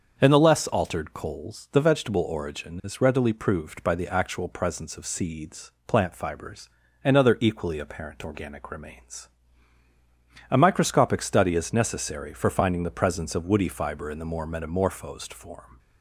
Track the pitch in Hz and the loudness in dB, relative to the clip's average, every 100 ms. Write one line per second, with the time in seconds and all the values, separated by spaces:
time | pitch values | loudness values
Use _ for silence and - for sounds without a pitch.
0 | _ _ 139 147 160 151 - 98 82 85 | _ _ 6 8 6 4 2 -2 -2 -4
1 | 78 - 82 76 87 - - 139 160 151 | -6 -8 -8 -8 -12 -16 0 2 4 2
2 | - 98 80 80 73 73 80 85 98 - | 0 -2 -2 -4 -6 -10 -12 -12 -10 2
3 | 131 131 120 110 - 92 78 - - 87 | 2 4 2 0 0 0 -2 -4 -2 -2
4 | 87 92 92 - 87 - 90 - 80 - | 0 -2 -2 -6 -8 -4 -4 -4 -12 -12
5 | - - 87 78 78 - - _ - 117 | -10 -4 -4 -6 -12 -16 -20 _ 0 0
6 | 90 - 80 73 - 107 - _ _ _ | 0 -6 -10 -10 -14 -18 -20 _ _ _
7 | 139 139 127 107 110 - 87 78 71 - | 4 6 6 4 2 0 -6 -6 -8 -10
8 | 76 - 80 73 76 71 - 80 78 - | -12 -12 -12 -10 -12 -14 -14 -14 -14 -20
9 | _ - - _ _ _ _ _ _ _ | _ -18 -18 _ _ _ _ _ _ _
10 | _ _ _ - - 131 175 190 165 - | _ _ _ -20 0 6 6 4 2 4
11 | 123 - - 113 92 85 - 113 - - | 4 2 2 4 4 2 0 0 0 -4
12 | - 73 71 76 - - 95 87 85 - | -8 -8 -12 -2 0 2 0 0 -4 0
13 | 95 87 78 92 85 104 87 - 73 76 | 0 0 -6 -6 0 2 0 -2 -6 -6
14 | 76 76 82 82 80 82 80 90 95 - | -10 -8 -6 -6 -6 -8 -4 0 0 -2
15 | 78 69 - - 82 76 - 62 _ _ | -14 -14 -16 -16 -18 -18 -20 -20 _ _